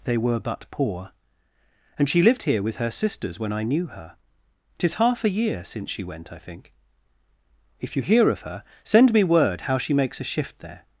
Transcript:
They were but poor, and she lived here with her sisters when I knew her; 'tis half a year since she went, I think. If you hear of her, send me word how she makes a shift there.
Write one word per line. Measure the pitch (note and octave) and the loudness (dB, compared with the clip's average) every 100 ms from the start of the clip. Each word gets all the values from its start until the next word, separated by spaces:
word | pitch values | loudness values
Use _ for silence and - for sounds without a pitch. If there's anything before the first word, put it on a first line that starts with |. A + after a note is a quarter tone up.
They | - A#2+ | -2 0
were | A#2+ A#2 | 0 -2
but | A#2 - - | -4 -8 -10
poor, | - B2+ F2+ F#2+ _ _ _ _ _ _ _ _ - | -4 -2 -4 -12 _ _ _ _ _ _ _ _ -2
and | C#3+ | 2
she | F3 | 4
lived | F#3 B3+ | 4 2
here | - A2 | 0 0
with | G#2 - | -2 -2
her | A#2 | -4
sisters | - G#3+ - F#2 F2+ | -2 -4 -2 -8 -6
when | G#2+ | -4
I | G#2+ | -4
knew | A2 D3+ E3+ | -2 -2 -4
her; | - E2 _ _ _ _ _ _ _ | -10 -18 _ _ _ _ _ _ _
'tis | F3 | -4
half | - A#3 A#3+ | 2 0 2
a | G#3+ | -2
year | F#3+ A3+ G2 | 0 -2 -4
since | F2 A2 G2 | -6 -8 -8
she | - | -8
went, | F2+ E2 E2 | -8 -10 -12
I | F2+ | -14
think. | - E2+ - _ _ _ _ _ _ _ _ _ _ _ | -14 -16 -18 _ _ _ _ _ _ _ _ _ _ _
If | B2 | -6
you | C3+ | -4
hear | A#2+ A#3 F#3+ | 2 4 4
of | G2+ | 2
her, | - F#2 - - | -6 -12 -14 -20
send | - A3 B3+ | 4 6 8
me | G#3+ | 6
word | F#3 E3 B2 F2+ | 4 4 4 0
how | - C3 | -2 -2
she | - | 2
makes | C#3+ C3 - | 0 0 -4
a | |
shift | B2+ - C#3 _ | -6 -4 -6 _
there. | - F#2 _ _ | -16 -16 _ _